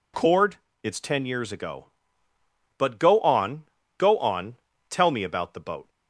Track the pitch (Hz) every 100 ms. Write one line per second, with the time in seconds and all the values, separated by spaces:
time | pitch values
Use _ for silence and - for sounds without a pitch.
0 | _ - 165 185 202 - _ _ 110 -
1 | - 143 131 127 110 98 85 67 - _
2 | _ _ _ _ _ _ _ _ 135 113
3 | 165 214 160 120 98 151 - _ _ _
4 | 190 214 120 92 98 123 _ _ _ -
5 | 180 123 92 92 87 - 80 76 - _